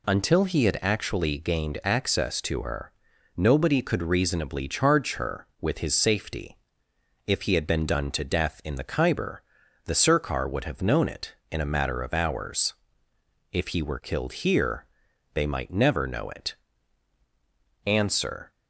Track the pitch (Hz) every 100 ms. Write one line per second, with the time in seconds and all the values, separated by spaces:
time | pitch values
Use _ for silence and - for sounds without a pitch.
0 | - 98 - 175 196 170 110 - 95 107
1 | - 98 80 73 82 82 78 73 98 117
2 | - - 60 - - 67 62 53 - _
3 | _ _ _ - 98 151 160 139 - 101
4 | 85 90 90 87 71 71 67 - 135 147
5 | - - 55 50 - _ 80 76 80 -
6 | 113 107 - - - - _ _ _ _
7 | _ _ - 98 - 87 78 82 78 73
8 | 71 - 69 85 78 - 78 69 - -
9 | 175 151 107 - _ _ _ _ - -
10 | - 165 - 69 67 67 - 67 95 151
11 | 104 - - - _ 80 73 73 67 62
12 | 69 82 82 62 50 - - - _ _
13 | _ _ _ _ _ 92 - 87 76 65
14 | - 76 62 - 185 175 64 57 _ _
15 | _ _ _ 76 73 67 60 87 135 92
16 | 65 58 50 - - - _ _ _ _
17 | _ _ _ _ _ _ _ _ 101 107
18 | 104 - - - - _